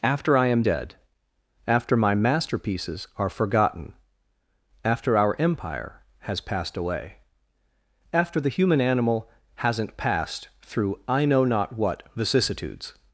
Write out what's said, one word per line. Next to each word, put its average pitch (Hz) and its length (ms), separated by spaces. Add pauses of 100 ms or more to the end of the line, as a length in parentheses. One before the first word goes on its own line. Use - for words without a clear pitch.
after 139 320
I 127 120
am 120 160
dead, 82 340 (720)
after 120 300
my 104 180
masterpieces 104 920 (100)
are 98 120
forgotten, 104 640 (920)
after 113 320
our 104 220
Empire 90 640 (160)
has 98 200
passed - 380
away, 85 400 (960)
after 170 260
the 139 100
human 170 340
animal 120 480 (280)
hasn't 113 400
passed - 520 (140)
through 101 440
I 135 180
know 135 200
not 113 320
what 101 260 (140)
vicissitudes. - 760 (180)